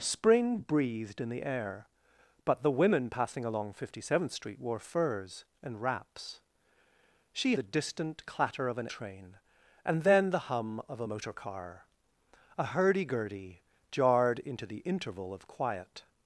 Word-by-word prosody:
Spring 235 +2 +5
breathed 120 - -1
in 120 - -4
the 120 +1 -5
air, 105 -7 -4 0.6
but - - +2
the 150 - +5
women 150 -2 +5
passing 120 +2 -3
along 105 -2 -3
Fifty - - -10
seventh - - +1
Street 105 -2 -8
wore 120 -3 -4
furs 105 - -2 0.2
and 115 -3 -9
wraps. 130 +2 -4 0.9
She 260 -3 +3
the - - 0
distant 155 +1 -3
clatter 130 -3 -1
of 120 0 -2
an 120 -1 -5
Train 95 -4 -11 0.5
and 160 -2 +1
then 195 -1 +8
the 185 -3 0
hum 115 -3 -3
of - - -9
a 115 - -3
motor 110 0 -6
car. 95 -3 -11 0.7
A - - +1
hurdy 190 +5 +4
gurdy 100 - -5 0.3
jarred 125 -2 +5
into 130 -6 -8
the 105 - -10
interval 115 - -4
of 95 - -13
quiet. - - -5
120 Hz, 150 wpm, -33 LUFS, 105-155 Hz, 0.9 s, then